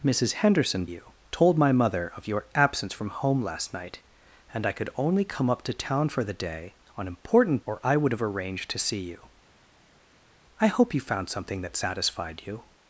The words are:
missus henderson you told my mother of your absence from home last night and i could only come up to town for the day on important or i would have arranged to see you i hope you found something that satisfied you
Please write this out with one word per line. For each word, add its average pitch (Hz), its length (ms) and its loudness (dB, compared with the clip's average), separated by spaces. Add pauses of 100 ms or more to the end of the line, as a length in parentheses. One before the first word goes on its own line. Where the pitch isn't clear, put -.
missus 123 300 2
henderson 156 540 2
you 85 280 -12 (180)
told 170 260 4
my 143 140 6
mother 101 440 2
of - 120 -10
your 104 260 -2
absence 139 400 2
from 104 160 -6
home 135 320 0
last 85 320 -6
night 90 260 -12 (540)
and 110 120 -4
i 98 60 2
could - 240 -4
only 180 280 2
come 131 260 0
up 120 140 0
to - 100 -4
town 143 360 0
for 123 140 0
the 98 100 -4
day 85 420 -8 (200)
on 95 120 -6
important 160 580 2
or 107 180 -6
i 131 120 2
would 147 160 2
have 117 120 -2
arranged 95 480 -4
to - 80 -6
see 104 220 -2
you 87 280 -12 (1300)
i 220 60 6
hope 233 260 4
you 143 80 0
found 98 300 -4
something 98 320 -6
that 87 140 -8
satisfied 90 680 -4
you 107 200 -10 (240)